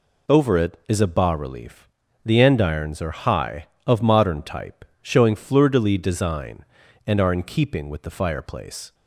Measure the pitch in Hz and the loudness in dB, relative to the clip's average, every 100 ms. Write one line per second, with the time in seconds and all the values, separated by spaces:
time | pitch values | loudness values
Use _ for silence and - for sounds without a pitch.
0 | _ _ - 151 131 87 85 - - 104 | _ _ 2 2 4 2 0 -4 -4 0
1 | 101 82 90 80 67 64 57 - _ _ | 0 2 0 -2 -8 -12 -16 -20 _ _
2 | _ _ 110 113 135 127 90 78 76 78 | _ _ 0 4 6 4 2 0 -6 -8
3 | 80 - 127 92 58 67 - _ - 113 | -10 -4 -2 -2 -4 -10 -16 _ -2 0
4 | 113 110 95 76 - - 50 _ - _ | 4 4 2 -2 -8 -12 -12 _ -20 _
5 | - 135 117 107 - 135 143 135 104 98 | 0 2 4 2 0 2 4 2 2 0
6 | 95 87 90 76 60 50 _ _ _ _ | -2 -4 -4 -6 -10 -18 _ _ _ _
7 | - 104 92 90 - - 147 82 73 76 | -2 0 2 0 -4 -4 -2 -4 -8 -12
8 | - - 92 71 - 64 50 - - _ | -12 -6 -4 -4 -10 -14 -14 -16 -18 _